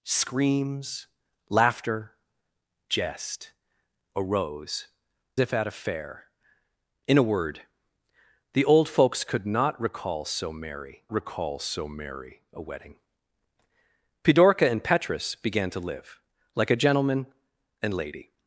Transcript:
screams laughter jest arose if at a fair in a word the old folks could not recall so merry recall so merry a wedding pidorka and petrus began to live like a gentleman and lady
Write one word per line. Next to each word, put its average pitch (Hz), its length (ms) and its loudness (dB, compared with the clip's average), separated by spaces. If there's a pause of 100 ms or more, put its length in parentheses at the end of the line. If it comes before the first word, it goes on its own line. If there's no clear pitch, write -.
screams 139 1000 0 (420)
laughter 110 640 2 (760)
jest - 600 -6 (640)
arose 92 720 -2 (500)
if 127 160 0
at 110 140 -2
a 104 40 -6
fair 78 540 -8 (840)
in 143 80 6
a 139 60 6
word 90 400 -2 (880)
the 131 100 2
old 151 260 6
folks - 360 4
could 107 200 -4
not 117 360 0
recall 87 440 -6
so - 280 -6
merry 73 600 -12
recall 80 460 -4
so 76 300 -6
merry 69 640 -12
a - 120 -14
wedding 73 320 -14 (1300)
pidorka 170 440 6
and 110 140 -2
petrus - 520 -2
began 101 340 -2
to 92 100 -8
live 85 400 -10 (360)
like 117 160 0
a 120 60 4
gentleman 139 500 2 (560)
and 107 100 -2
lady 76 400 -8 (140)